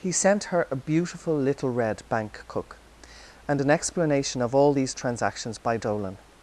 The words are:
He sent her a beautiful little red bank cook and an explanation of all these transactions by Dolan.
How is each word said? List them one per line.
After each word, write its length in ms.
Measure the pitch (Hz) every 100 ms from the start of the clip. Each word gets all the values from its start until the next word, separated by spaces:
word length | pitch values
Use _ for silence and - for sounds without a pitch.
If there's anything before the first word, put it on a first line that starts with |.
He 100 | 185
sent 340 | 170 196 202
her 220 | - 175 156
a 40 |
beautiful 640 | 131 139 160 175 - - 151
little 320 | 135 139 135
red 320 | 120 110 101 -
bank 360 | 113 107 - -
cook 340 | 104 - - - - - - - - -
and 120 | 143
an 120 | 139
explanation 720 | 160 - - 160 139 139 131
of 120 | 120
all 200 | 135 143
these 200 | 139 131
transactions 680 | - 131 117 101 - 120 104
by 180 | 120 113
Dolan. 400 | 110 104 98 98 - -